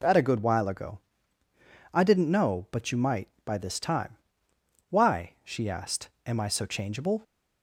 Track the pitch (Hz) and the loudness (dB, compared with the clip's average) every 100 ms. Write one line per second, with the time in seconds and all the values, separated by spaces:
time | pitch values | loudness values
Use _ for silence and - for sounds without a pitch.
0 | 160 185 131 120 113 113 98 95 - 101 | 6 4 4 2 2 2 0 -4 -10 -12
1 | _ _ _ _ _ _ - - - - | _ _ _ _ _ _ -20 -20 -4 2
2 | 190 185 156 196 143 90 92 117 - 120 | 4 4 4 2 2 0 -4 -6 -4 -2
3 | 131 113 - _ - 104 95 - - 131 | 0 -2 -6 _ -6 -4 -4 -6 -4 -4
4 | 107 - _ _ _ _ _ _ _ 190 | -4 -14 _ _ _ _ _ _ _ 4
5 | 226 92 87 _ - - 107 90 87 - | 4 2 -6 _ -12 -6 -4 -4 -6 -8
6 | - _ - 117 104 - 104 - 101 107 | -8 _ -4 -2 -2 -4 -4 -6 -6 -6
7 | 165 220 - _ _ _ | -4 -4 -6 _ _ _